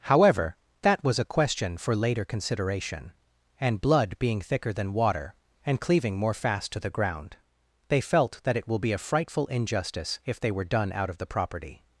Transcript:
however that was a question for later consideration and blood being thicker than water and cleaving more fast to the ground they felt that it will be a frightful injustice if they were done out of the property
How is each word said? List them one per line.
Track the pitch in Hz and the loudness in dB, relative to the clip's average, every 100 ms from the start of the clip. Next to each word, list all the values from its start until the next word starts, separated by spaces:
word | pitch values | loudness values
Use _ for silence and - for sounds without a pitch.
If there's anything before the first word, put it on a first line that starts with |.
however | - 143 202 104 82 - _ _ | 4 8 8 6 -2 -6 _ _
that | 202 196 | 2 4
was | 135 123 | 2 0
a | |
question | 117 - 147 - 92 87 | 0 2 2 0 -4 -4
for | - | -2
later | 107 117 117 | 0 0 0
consideration | 101 110 - 113 95 98 - 82 85 - _ _ _ _ | -4 -6 -4 -2 -2 -2 -6 -10 -12 -20 _ _ _ _
and | 131 104 | -2 0
blood | 131 156 104 - | 4 4 2 -2
being | 123 107 | -2 -2
thicker | - 139 120 | -2 -2 -2
than | 101 98 | -4 -2
water | 101 113 87 71 - _ _ | 2 2 0 -6 -14 _ _
and | - 135 | -2 -2
cleaving | - 175 113 98 | 2 2 2 0
more | 110 | -2
fast | 107 123 101 - | 0 -2 -2 -4
to | 110 | -6
the | 101 | -4
ground | 98 101 80 80 - _ _ _ _ _ | -2 -2 -2 -12 -18 _ _ _ _ _
they | 143 | 0
felt | - 170 123 - | 4 4 2 0
that | - 117 | -2 -2
it | - | -2
will | 113 | 0
be | 117 | 0
a | 98 - | -2 0
frightful | 151 170 - 143 | -2 0 -4 -2
injustice | 123 110 107 - 87 80 - | -2 0 -2 -4 -8 -6 -8
if | - 117 | -6 -4
they | 113 | -2
were | 98 | -2
done | 87 120 101 | 0 0 0
out | 95 95 | -2 -4
of | 85 | -6
the | 92 | -4
property | 107 90 87 - - _ _ | -4 -4 -6 -12 -16 _ _